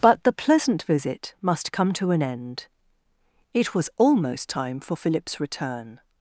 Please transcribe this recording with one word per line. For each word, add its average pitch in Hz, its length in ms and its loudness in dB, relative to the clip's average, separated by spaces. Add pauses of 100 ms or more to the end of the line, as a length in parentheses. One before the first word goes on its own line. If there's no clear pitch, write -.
But 226 220 6
the 254 100 4
pleasant 285 520 2
visit - 580 -2
must 180 320 -2
come 190 220 2
to 180 160 -2
an 165 100 2
end: 123 460 -8 (880)
it 240 180 0
was 175 240 0
almost 185 500 2
time 131 320 -6
for 175 160 -6
Philip's 165 460 -4
return. 120 600 -8 (200)